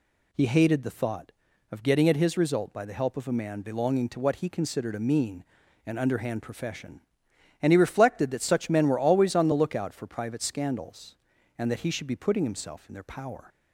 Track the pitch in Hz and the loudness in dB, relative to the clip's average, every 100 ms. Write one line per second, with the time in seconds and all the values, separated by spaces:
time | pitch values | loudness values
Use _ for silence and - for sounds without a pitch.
0 | _ _ _ - 131 151 160 151 120 - | _ _ _ -2 2 4 4 2 -2 -4
1 | 117 95 - _ _ _ _ 110 117 139 | -4 -4 -14 _ _ _ _ -4 0 4
2 | 160 151 170 180 160 127 98 107 104 101 | 4 4 2 2 0 0 -4 -10 -10 -4
3 | 131 - 131 120 104 101 101 110 120 135 | -4 -4 -4 -4 -4 -8 -8 -4 -2 0
4 | 120 127 135 - 180 - 156 - 117 104 | -2 -2 -2 -2 -6 -4 -4 -4 -4 -4
5 | 117 151 117 92 - _ _ _ - 113 | 0 2 0 -6 -18 _ _ _ -10 -2
6 | 131 123 120 110 - 110 120 - - - | 0 0 -4 -8 -10 -10 -10 -10 -18 -20
7 | _ _ _ _ _ _ 151 175 175 - | _ _ _ _ _ _ 4 6 6 6
8 | 240 - 135 127 - 170 - 160 147 123 | 4 4 -2 -2 0 0 2 2 4 2
9 | 139 190 196 175 160 147 151 120 95 - | 4 4 4 4 2 2 0 -2 -6 -10
10 | 107 - 117 117 - - 143 120 80 - | -12 -8 -8 -6 -8 -4 -4 -4 -8 -18
11 | - _ _ _ _ - 120 120 170 - | -20 _ _ _ _ -6 -4 -2 -2 -4
12 | 143 120 - 202 135 98 - 76 - 98 | -6 -4 0 0 -2 -4 -12 -14 -14 -14
13 | - - 135 107 - _ _ | -12 -14 -12 -14 -16 _ _